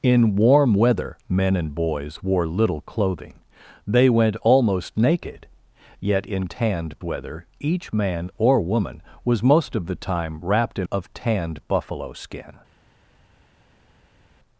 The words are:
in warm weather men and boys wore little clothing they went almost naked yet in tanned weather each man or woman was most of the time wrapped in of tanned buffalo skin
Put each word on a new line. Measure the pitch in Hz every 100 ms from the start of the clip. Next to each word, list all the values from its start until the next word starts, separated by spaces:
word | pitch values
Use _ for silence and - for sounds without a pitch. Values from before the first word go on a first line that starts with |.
in | 127 123 113
warm | 98 113 143 135
weather | 101 120 98 67 - _
men | 90 95
and | 92 80
boys | 73 82 73 73 -
wore | 95 92 82
little | 87 110 78
clothing | - - 98 85 - - _ _ - -
they | - 120 131
went | 113 110 98
almost | 117 135 113 92 - -
naked | 120 170 - - - _ _ _ - -
yet | 98 98
in | - 95 92
tanned | - 117 90 82 -
weather | 87 73 67 78 - _
each | 143 180 -
man | 107 101 85 87 _
or | 117 131
woman | 87 110 80 60 - -
was | 123 117
most | 123 156 - 110
of | 87
the |
time | 87 - 87 82 78
wrapped | 87 104 113 -
in | 92
of | 98 -
tanned | - 120 107 82 78 _
buffalo | 95 - 78 69
skin | - - - - - _ _ _ _ _ _ _ _ _ _ _ _ _ _ _ _ _ _ _